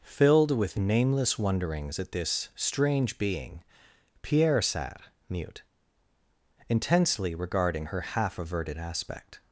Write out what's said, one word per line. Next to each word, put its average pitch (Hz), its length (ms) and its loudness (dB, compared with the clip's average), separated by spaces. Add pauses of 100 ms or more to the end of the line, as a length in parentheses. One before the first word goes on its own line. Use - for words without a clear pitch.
Filled 151 500 4
with 110 260 0
nameless 120 600 2
wonderings 85 600 -2
at 92 120 -6
this - 440 -4
strange 139 640 0
being, 85 460 -4 (580)
Pierre 151 400 2
sat - 400 -4 (280)
mute, - 340 -6 (1040)
intensely 117 680 2
regarding 87 520 0
her 90 140 -6
half - 380 -4
averted 82 400 -4
aspect. - 640 -10 (120)